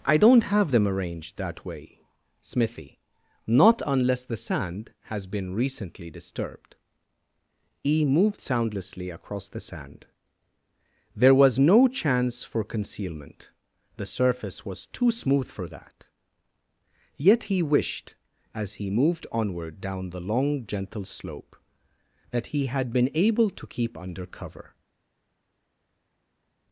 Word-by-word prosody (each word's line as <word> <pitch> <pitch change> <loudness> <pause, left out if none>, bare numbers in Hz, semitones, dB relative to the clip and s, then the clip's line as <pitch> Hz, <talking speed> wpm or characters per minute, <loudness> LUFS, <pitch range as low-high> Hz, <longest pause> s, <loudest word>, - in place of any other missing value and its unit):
I 150 +2 +5
don't 230 +4 +8
have 205 -8 +1
them 110 -5 +4
arranged 90 -2 -5
that 90 -4 -7
way, - - -11 0.4
Smithy, 115 - -3 0.5
not 200 - +6
unless 130 -2 +1
the 120 -3 -5
sand 95 +2 -4
has 100 -3 -6
been 95 -2 -5
recently 105 -8 -4
disturbed!" - - -9 1.1
e 150 +2 +2
moved 180 +10 +2
soundlessly 100 -7 -2
across 100 +3 -8
the - - -8
sand. - - -8 1.1
There 130 +1 +7
was 135 -1 +6
no 205 - +7
chance 125 - 0
for 110 - -3
concealment; 100 -8 -7 0.4
the 100 - -5
surface 125 -2 0
was 95 - -2
too 245 -1 +1
smooth 140 - +2
for 90 -3 -7
that. - - -18 1.1
Yet 205 +10 +5
he 195 -4 0
wished, 150 -2 -1 0.4
as 105 -2 -5
he 100 -1 -4
moved 150 - +1
onward 90 -7 -4
down 95 -2 -6
the 90 +1 -8
long, 125 +7 -1
gentle 100 0 -5
slope, - - -8 0.8
that 120 -1 -3
he 145 -2 -1
had 130 -2 -3
been 125 +2 +2
able 215 +6 +3
to - - -13
keep 115 -1 -4
under 90 0 -9
cover. 90 - -13
120 Hz, 125 wpm, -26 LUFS, 95-140 Hz, 1.1 s, don't